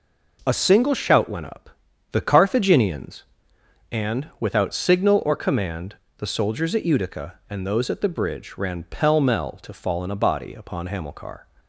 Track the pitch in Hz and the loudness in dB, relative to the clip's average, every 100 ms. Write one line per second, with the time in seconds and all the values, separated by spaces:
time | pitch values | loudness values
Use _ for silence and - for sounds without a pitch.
0 | _ _ _ _ - 127 - 208 277 277 | _ _ _ _ -2 0 4 4 4 -2
1 | - 143 - 95 78 - - _ _ _ | 4 4 4 -6 -8 -12 -20 _ _ _
2 | _ 110 - 147 196 254 190 151 101 73 | _ -2 4 4 6 2 4 4 4 -2
3 | - - _ _ _ _ _ _ _ 113 | -10 -16 _ _ _ _ _ _ _ -4
4 | 107 117 151 _ 107 110 98 - - 180 | -2 -4 -6 _ 0 0 0 -2 2 4
5 | 202 202 147 156 - 127 92 82 92 - | 4 2 2 -2 0 0 0 -4 -8 -12
6 | _ _ 107 - 107 113 165 214 175 135 | _ _ -6 -2 -2 -2 -2 -2 0 0
7 | 92 - 78 - _ 101 95 110 127 - | 0 -6 -10 -14 _ -6 0 0 0 -2
8 | 202 139 92 69 - - 95 87 82 - | -2 -2 -4 -4 -12 -6 -4 -4 -8 -2
9 | 151 156 135 101 71 - - - - 87 | 2 4 2 0 -4 -8 -16 -8 -4 -4
10 | 90 101 110 73 53 107 - 90 87 98 | -4 0 0 0 -6 -14 -10 -8 -6 -6
11 | 73 - 50 50 - _ | -8 -10 -14 -14 -20 _